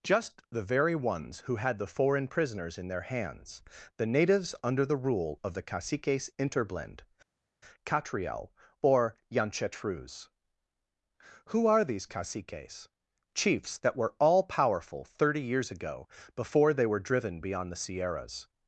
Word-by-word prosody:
"Just 205 Hz, +4 st, +1 dB
the 115 Hz, -1 st, -4 dB
very 140 Hz, -, +3 dB
ones 115 Hz, -, -3 dB
who 125 Hz, -2 st, -3 dB
had 125 Hz, +1 st, 0 dB
the 100 Hz, -1 st, -7 dB
foreign 135 Hz, -1 st, +2 dB
prisoners 105 Hz, -, -2 dB
in 90 Hz, -, -9 dB
their 90 Hz, -1 st, -4 dB
hands, 115 Hz, -, -7 dB, 0.3 s
the 115 Hz, -, 0 dB
natives 170 Hz, -, +4 dB
under 130 Hz, +3 st, +2 dB
the 150 Hz, -, +2 dB
rule 125 Hz, -, -2 dB
of -, -, -5 dB
the -, -, -6 dB
Caciques 140 Hz, -2 st, -2 dB
Interblend, 135 Hz, +1 st, -3 dB, 0.8 s
Catriel, -, -, -3 dB, 0.3 s
or 120 Hz, -5 st, +5 dB, 0.2 s
Yanchetruz." 110 Hz, -5 st, -3 dB, 1.2 s
"Who 225 Hz, +1 st, +3 dB
are 220 Hz, 0 st, +7 dB
these 100 Hz, -, -4 dB
Caciques?" -, -, -9 dB, 0.5 s
"Chiefs -, -, +1 dB
that -, -, +1 dB
were -, -, -1 dB
all 175 Hz, +6 st, +8 dB
powerful -, -, 0 dB
thirty 150 Hz, -1 st, +1 dB
years 125 Hz, -2 st, -1 dB
ago, -, -, -9 dB, 0.3 s
before 150 Hz, 0 st, +5 dB
they 130 Hz, -5 st, +3 dB
were 105 Hz, -2 st, +1 dB
driven 110 Hz, -8 st, -1 dB
beyond 90 Hz, -1 st, -5 dB
the -, -, -10 dB
sierras. 90 Hz, -1 st, -5 dB
130 Hz, 140 wpm, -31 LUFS, 100-150 Hz, 1.2 s, all